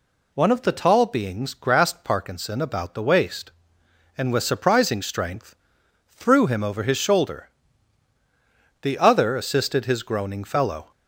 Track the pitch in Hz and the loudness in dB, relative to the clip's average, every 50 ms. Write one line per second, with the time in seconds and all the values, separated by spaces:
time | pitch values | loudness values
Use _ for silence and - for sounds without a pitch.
0 | _ _ _ _ _ _ _ 143 151 202 247 240 - 190 - - - 170 202 240 | _ _ _ _ _ _ _ 0 2 2 2 2 0 -4 -4 2 4 4 4 4
1 | 240 233 - 123 101 95 90 104 131 131 - _ - 127 123 143 170 - - _ | 4 2 -2 -4 -4 -4 -6 -8 -8 -8 -10 _ 0 2 4 4 4 2 -2 _
2 | _ - 110 98 - - 92 85 - - 104 123 160 139 - 92 85 87 _ 117 | _ -2 -2 -2 -2 -8 -12 -12 -10 -8 -4 -6 -4 -4 -4 -6 -6 -6 _ -4
3 | 107 131 170 180 117 87 - - - - _ _ _ _ _ _ _ _ _ _ | 0 2 2 2 2 -2 -6 -14 -16 -16 _ _ _ _ _ _ _ _ _ _
4 | _ _ _ - 131 127 120 120 - - 139 - - 180 208 247 247 - 120 101 | _ _ _ -4 -2 0 0 0 0 -2 -4 0 2 4 4 4 2 0 -2 -4
5 | 95 - - - 92 85 90 - - - _ _ _ _ _ _ _ _ _ _ | -6 -6 -6 -6 -6 -6 -8 -12 -16 -20 _ _ _ _ _ _ _ _ _ _
6 | _ _ _ _ - 233 262 285 233 139 120 107 104 104 101 107 101 123 135 - | _ _ _ _ 2 4 4 6 6 2 0 0 -2 -4 -4 -2 -2 -2 -2 -2
7 | - - 202 185 147 - 78 - - _ _ _ _ _ _ _ _ _ _ _ | 2 2 2 2 2 -2 -6 -14 -16 _ _ _ _ _ _ _ _ _ _ _
8 | _ _ _ _ _ _ _ _ _ _ _ _ _ _ _ _ - 139 131 - | _ _ _ _ _ _ _ _ _ _ _ _ _ _ _ _ -6 -6 -2 4
9 | 170 214 254 180 120 107 131 123 - - - 139 - - - 135 123 131 127 117 | 4 4 6 4 2 0 -2 -4 -6 -2 -2 -2 -2 0 -4 -4 -2 -2 -4 -4
10 | - - 113 104 98 98 98 101 95 - - 147 139 104 82 78 - _ _ _ | -2 -6 -4 -4 -4 -4 -6 -8 -8 -4 -2 -2 -2 -2 -4 -8 -12 _ _ _
11 | _ | _